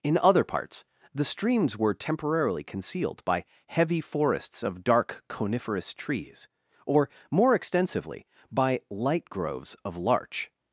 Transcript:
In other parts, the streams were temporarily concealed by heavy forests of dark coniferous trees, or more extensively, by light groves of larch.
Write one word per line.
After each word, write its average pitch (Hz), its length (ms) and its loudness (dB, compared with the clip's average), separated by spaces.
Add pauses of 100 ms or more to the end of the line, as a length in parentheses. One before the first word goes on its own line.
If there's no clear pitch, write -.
In 151 140 2
other 180 260 6
parts, - 400 -6 (300)
the 143 120 -2
streams 196 520 0
were 107 160 2
temporarily 151 680 -2
concealed 98 600 -6
by 87 220 0 (220)
heavy 165 340 0
forests 143 640 -2
of 92 200 -4
dark 117 440 2
coniferous 107 680 -4
trees, - 540 -8 (380)
or 143 240 4 (200)
more 233 240 6
extensively, 175 720 -2 (240)
by 131 300 2 (100)
light 123 400 -2
groves 73 540 -6
of 87 140 -8
larch. - 540 -2 (220)